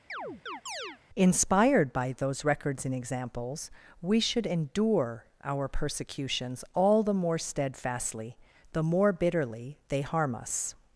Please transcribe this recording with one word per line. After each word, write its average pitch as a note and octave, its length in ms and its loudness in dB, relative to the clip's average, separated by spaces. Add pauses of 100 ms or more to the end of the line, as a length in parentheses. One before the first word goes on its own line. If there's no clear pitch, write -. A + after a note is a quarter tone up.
(1120)
Inspired F#3+ 760 4
by B2+ 240 -2
those C3+ 280 -2
records C#3+ 420 0
and C3 80 -2
examples, B2 760 -6 (300)
we G3 180 2
should A3+ 280 0
endure E3 800 0 (180)
our C#3 240 -2
persecutions - 960 -4 (100)
all G#3 280 6
the G3+ 120 2
more E3+ 240 2
steadfastly B2 1000 -4 (360)
the D#3+ 100 0
more F3+ 300 4
bitterly D3 680 -2 (120)
they C#3 100 0
harm C#3+ 340 0
us. - 400 -6 (220)